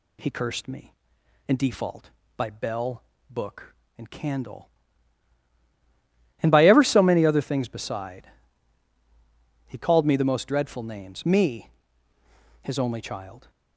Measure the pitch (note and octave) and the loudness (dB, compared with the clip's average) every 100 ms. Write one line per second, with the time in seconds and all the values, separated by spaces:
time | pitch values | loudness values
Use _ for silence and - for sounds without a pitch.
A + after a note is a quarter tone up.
0 | _ _ C#3+ - A#2+ - - C3 - _ | _ _ -8 -6 -6 -6 -10 -14 -16 _
1 | _ _ _ _ - B2+ C3+ - G2 - | _ _ _ _ -4 -2 -2 -2 -8 -8
2 | - _ _ - A2+ G#2+ A#2 A2+ B2 B2 | -20 _ _ -8 -8 -6 -6 -4 -6 -8
3 | _ _ _ A#2+ G2+ - - _ _ - | _ _ _ -8 -8 -12 -20 _ _ -20
4 | A#2 - D3 C#3 A2 G2 - _ _ _ | -18 -8 -6 -6 -8 -14 -20 _ _ _
5 | _ _ _ _ _ _ _ _ _ _ | _ _ _ _ _ _ _ _ _ _
6 | _ _ _ _ D#3+ D3+ E3 B3+ C4 G#3+ | _ _ _ _ 4 8 8 8 6 4
7 | F#3 F3 D#3+ D3+ - C#3 A#2+ A2+ - A2 | 4 4 4 2 -2 -6 -6 -10 -10 -10
8 | F#2+ F#2 - _ _ _ _ _ _ _ | -10 -16 -20 _ _ _ _ _ _ _
9 | _ _ _ _ _ _ _ B2 - E3 | _ _ _ _ _ _ _ -6 2 4
10 | D3+ C#3 C3+ C3 - C#3+ C#3+ B2+ A2+ G#2+ | 4 2 2 -2 -2 -4 -4 -8 -12 -12
11 | F#2+ F#2+ E3 F#3+ F3 A2+ - _ _ _ | -14 -6 0 2 2 -4 -16 _ _ _
12 | _ _ _ _ _ _ - C3 B2 A#2 | _ _ _ _ _ _ -8 -4 -4 -4
13 | - G2+ F#2+ A2+ _ _ _ | -10 -14 -14 -20 _ _ _